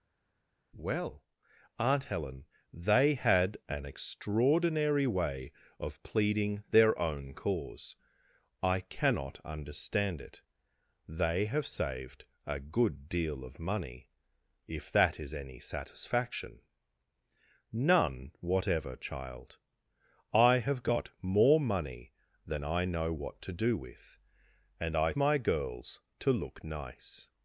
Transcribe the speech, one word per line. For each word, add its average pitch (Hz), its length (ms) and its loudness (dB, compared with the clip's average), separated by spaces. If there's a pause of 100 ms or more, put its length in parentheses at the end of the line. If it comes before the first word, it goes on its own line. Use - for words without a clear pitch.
(720)
"Well, 123 500 -6 (540)
Aunt 135 280 2
Helen, 69 400 -4 (260)
they 110 420 4
had 101 440 2 (100)
an 71 180 -4
extraordinary 147 1200 0
way 78 460 -2 (280)
of - 220 -6
pleading 104 720 0
their 110 260 8
own 71 360 -2
cause. 73 640 -4 (640)
I 92 180 2
cannot 90 680 -2
understand 78 760 -4
it. - 220 -14 (680)
They 82 380 0
have 135 220 -4
saved 65 580 -6 (200)
a 71 140 -4
good 73 480 0
deal 78 360 -2
of 64 160 -12
money, 80 500 -6 (560)
if 78 260 -8
that 92 280 4
is 71 120 -6
any 67 280 -8
satisfaction." - 1000 -6 (1080)
"None 110 680 2
whatever, 87 560 0
child. 64 640 -10 (720)
I 120 260 8
have 127 240 -2
got - 300 0 (100)
more 110 380 6
money 80 540 -2 (340)
than 73 160 -2
I 85 200 2
know 82 300 0
what 71 280 -6
to 92 100 -8
do 107 260 0
with, - 400 -14 (640)
and 82 180 -2
I 80 180 2
my 143 220 0
girls 69 640 -2 (180)
to 135 120 0
look 80 320 -2
nice. - 680 -8 (140)